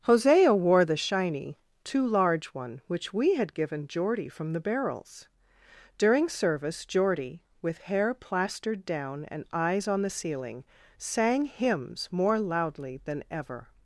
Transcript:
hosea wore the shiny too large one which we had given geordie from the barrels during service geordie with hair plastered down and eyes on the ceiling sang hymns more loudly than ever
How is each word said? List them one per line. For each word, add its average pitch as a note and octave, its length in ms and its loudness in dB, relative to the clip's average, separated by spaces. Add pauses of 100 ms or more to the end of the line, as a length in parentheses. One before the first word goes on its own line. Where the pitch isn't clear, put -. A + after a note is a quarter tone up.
hosea C4+ 500 6
wore F3+ 280 6
the D#3 140 2
shiny D3+ 600 -4 (260)
too C4+ 220 0
large F#3 420 2
one B2 400 -10
which - 260 -6
we C#4+ 220 2
had G#3+ 180 -2
given D3+ 340 -4
geordie F#3+ 420 -2
from D#3+ 240 -6
the E3 60 -2
barrels G3+ 680 -4 (720)
during C4 320 4
service D#3 560 -2
geordie E3+ 580 0 (180)
with E3 180 -4
hair G3+ 340 0
plastered G3 720 -4
down C#3+ 400 -6
and - 280 -10
eyes F3 340 0
on G3 140 0
the G3 80 -2
ceiling C3 540 -6 (340)
sang B3 480 0
hymns G#3+ 680 -4
more G3 280 2
loudly D#3+ 680 -4
than D3 240 -6
ever B2+ 420 -10 (140)